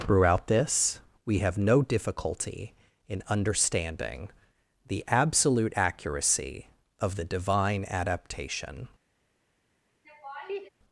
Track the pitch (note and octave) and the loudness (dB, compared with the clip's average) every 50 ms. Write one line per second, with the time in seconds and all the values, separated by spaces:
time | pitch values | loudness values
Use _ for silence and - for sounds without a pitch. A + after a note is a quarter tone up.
0 | - - G#2 F#2+ F#2 F2 F2 F#2 - - A2+ A2 D3 - - - - - - - | 2 4 6 6 8 6 4 4 2 2 2 2 2 2 2 2 2 0 -2 -4
1 | - _ _ _ _ A#2+ G#2+ F2 G2+ F#2 F2+ - G2+ G#2 A#2+ C#3 C3+ - A#2+ G#2+ | -14 _ _ _ _ 0 0 2 2 0 0 2 4 4 4 4 4 2 -2 -2
2 | - - F#2 - - E2 F2 - - - - F2+ G2 - _ _ _ _ _ _ | -2 -4 -6 -4 -6 -6 -6 -4 -8 -8 -8 -10 -12 -14 _ _ _ _ _ _
3 | _ - G2+ F#2+ - - G#2 G#2 G2+ G#2+ G#2 - - - - F#2 E2 E2 D#2+ - | _ -8 -8 -8 -4 -2 0 0 2 0 2 0 0 0 0 -2 -2 -4 -6 -8
4 | - G#1+ A#1 - F#2 G2 - _ _ _ _ _ _ _ _ _ _ - G2 - | -8 -8 -8 -10 -14 -14 -16 _ _ _ _ _ _ _ _ _ _ -6 -6 -6
5 | - - A#2+ B2 C#3+ D#3+ - - - D3 B2+ A#2 A2 A2 - G#2 F#2+ F2+ - - | -2 0 2 2 2 4 2 4 4 4 4 4 2 0 2 0 0 0 0 -4
6 | - E2 D2 C#2+ - - - - C#2 C2+ - - - - _ _ _ _ _ _ | -6 -6 -4 -2 0 0 0 0 -2 -8 -10 -14 -16 -20 _ _ _ _ _ _
7 | A2 G2 F#2+ G2 E2+ E2 F#2+ F#2 F#2 G2 G2 G2+ G2 G2+ G#2 G2 G2 - - F2+ | -2 -2 -2 -4 -6 -4 -4 -4 0 2 2 2 2 2 0 -2 -4 -4 -2 -2
8 | F2+ F#2 F2+ F2 _ _ - - C#2 C2 - - - - D2 - A#2+ - - _ | 0 -2 -2 -4 _ _ -10 -10 -8 -6 -6 -8 -8 -10 -12 -12 -14 -14 -16 _
9 | _ _ _ _ _ _ _ _ _ _ _ _ _ _ _ _ _ _ _ _ | _ _ _ _ _ _ _ _ _ _ _ _ _ _ _ _ _ _ _ _
10 | _ D4+ D4+ D4 D4+ C#4 C#4+ - - F#4+ G4+ F#4+ - - _ _ _ _ | _ -20 -20 -18 -16 -12 -12 -12 -10 -8 -10 -10 -10 -14 _ _ _ _